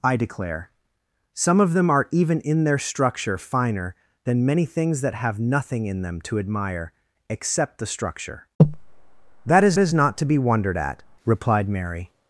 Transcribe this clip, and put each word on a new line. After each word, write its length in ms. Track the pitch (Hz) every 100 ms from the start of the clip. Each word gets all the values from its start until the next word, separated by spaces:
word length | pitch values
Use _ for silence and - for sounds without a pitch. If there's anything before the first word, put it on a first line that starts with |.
"I 120 | 131
declare, 560 | 127 113 - 90 80 90 _ _ _ _ _ _
some 260 | - - 185
of 140 | 190
them 160 | 175 180
are 180 | 143 -
even 300 | 170 165 160
in 220 | 143 156
their 140 | 156 139
structure 600 | - - 131 - - 95
finer 580 | - 131 123 101 90 - _ _
than 220 | - 123
many 200 | 127 156
things 360 | 165 - 165 147
that 140 | 131
have 240 | 107 120 104
nothing 460 | 117 139 - 120
in 160 | 107 95
them 200 | 90 85
to 180 | - 107
admire 520 | 98 107 98 87 82 _ _ _ _
except 480 | 110 - - 147 -
the 80 |
structure." 640 | 110 - 98 - - - _ _ 151 - - - - - - -
"That 180 | 113 175
is 160 | 202 175
is 160 | 185
not 240 | 160 143 -
to 80 | 143
be 120 | 151
wondered 380 | 123 110 98 87
at," 260 | 71 - - -
replied 440 | - 110 127 104 101
Mary. 440 | 98 87 85 90 _